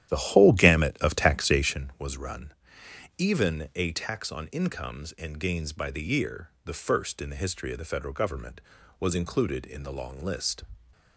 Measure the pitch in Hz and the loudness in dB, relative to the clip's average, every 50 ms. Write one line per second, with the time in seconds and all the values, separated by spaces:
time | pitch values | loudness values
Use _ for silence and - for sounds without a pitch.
0 | _ _ - 78 - - - 95 101 92 - - - 85 82 78 78 71 - - | _ _ -2 -2 -2 6 8 10 10 10 10 10 8 8 8 8 4 2 0 0
1 | - 73 - - - 80 69 - - - 73 69 69 - - 67 67 67 - _ | 0 0 2 4 4 4 4 4 2 2 2 4 2 0 -2 -4 -8 -10 -10 _
2 | 73 69 67 67 69 64 57 - - 71 - _ _ _ - - - - - - | -8 -8 -8 -8 -8 -10 -10 -10 -12 -16 -18 _ _ _ -20 -20 -20 -20 -20 -20
3 | - - _ - 175 202 214 147 104 85 80 76 76 - _ 90 90 85 80 - | -20 -20 _ 0 2 2 4 4 2 2 2 -2 -6 -6 _ -2 -2 -2 -2 -4
4 | - - 110 - - - - 76 80 - - 151 185 180 - - 69 62 60 67 | -6 -6 -8 -8 -8 -10 -8 -8 -8 -6 -4 -2 -2 -2 -2 -4 -8 -8 -8 -10
5 | 73 78 - - 82 78 76 76 95 90 87 85 78 73 73 - 76 71 67 78 | -10 -12 -10 -10 -10 -8 -6 -4 -2 -2 0 -2 -2 -6 -6 -6 -6 -6 -6 -6
6 | 76 85 139 147 80 57 - - 85 - _ _ _ - - - - - 127 - | -4 -2 0 0 0 -2 -6 -10 -16 -18 _ _ _ -10 -10 -6 0 0 0 0
7 | - - - - 78 71 71 71 98 92 - - - 65 64 64 76 - - 69 | 0 -6 -8 -8 -8 -8 -6 -4 -4 -4 -4 -6 -8 -8 -8 -8 -6 -6 -6 -4
8 | 64 69 69 - 110 95 78 62 58 60 - - _ - - - - - _ _ | -4 -6 -4 -2 -4 -4 -4 -8 -10 -12 -14 -18 _ -20 -20 -20 -20 -20 _ _
9 | 95 92 85 90 85 - - 139 120 92 67 64 - - 65 69 69 69 69 67 | -2 0 0 0 -2 0 0 0 0 0 -2 -6 -8 -10 -12 -10 -10 -8 -8 -8
10 | 62 64 65 67 78 95 82 - - - - - - - - - - - - _ | -8 -8 -10 -8 -6 -6 -6 -4 -4 -6 -6 -8 -12 -16 -18 -20 -20 -20 -20 _
11 | _ _ _ | _ _ _